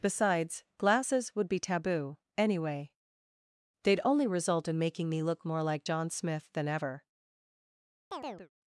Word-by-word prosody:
Besides, 185 -5 +1 0.2
glasses 245 +4 +3
would 210 -2 +1
be 190 0 0
taboo, 170 -6 -1 0.2
anyway. 160 -9 0 0.9
They'd 195 -1 +5
only 275 +3 +5
result 175 -5 +1
in 160 -1 0
making 165 +1 -1
me 160 0 -1
look 165 +1 -2
more 160 -1 -1
like 155 -2 -1
John 165 +1 -1
Smith 160 -3 -4
than 150 -2 -2
ever. 145 -3 -3
165 Hz, 130 wpm, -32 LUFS, 155-195 Hz, 0.9 s, They'd